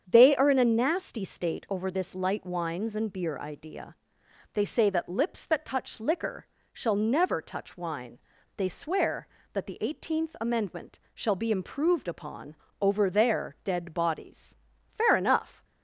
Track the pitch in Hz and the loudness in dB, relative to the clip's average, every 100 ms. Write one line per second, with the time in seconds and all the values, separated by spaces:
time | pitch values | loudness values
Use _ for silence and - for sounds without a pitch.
0 | - 226 262 302 285 269 247 226 262 359 | 8 8 10 8 4 4 4 4 2 0
1 | - 226 196 - 175 160 - 190 185 180 | -2 -4 -4 -2 -2 -4 -6 -4 -2 -2
2 | 185 185 185 208 180 175 170 170 220 208 | -4 -2 -2 -2 -4 -4 -2 -2 -4 -2
3 | 220 190 170 143 151 147 160 143 - - | -4 -2 -4 -4 -8 -10 -12 -12 -14 -16
4 | _ _ _ - - - 208 - 208 175 | _ _ _ -20 -8 -2 0 4 4 2
5 | - 190 302 - - 311 - 262 - - | -2 -2 -2 -2 -2 -2 -2 -6 -6 -6
6 | 226 349 - 82 _ _ _ - 240 208 | -2 -2 -4 -8 _ _ _ -6 -2 0
7 | 220 277 359 165 - 151 - - 170 143 | 2 2 0 -2 -4 -10 -10 -8 -6 -6
8 | 123 240 _ _ _ - 185 - - 392 | -8 -16 _ _ _ -4 0 0 0 0
9 | 185 131 - _ _ 202 185 - 226 320 | 0 -2 -10 _ _ -6 -6 -6 -6 -6
10 | - 320 320 - 233 233 208 170 - - | -4 -2 -2 -4 -2 0 -2 -6 -14 -20
11 | _ - 233 185 226 190 - - 320 339 | _ -6 -2 0 0 -2 -4 -2 0 0
12 | - - 147 120 135 - _ _ 202 196 | -2 -8 -10 -10 -12 -16 _ _ 0 2
13 | 196 180 240 160 143 - - 180 170 165 | 2 4 2 2 -4 -8 -4 -4 -4 -2
14 | 170 156 - - - - _ _ _ - | 0 -2 -8 -14 -14 -16 _ _ _ 0
15 | 453 208 190 262 - - _ _ | 2 4 4 0 0 -20 _ _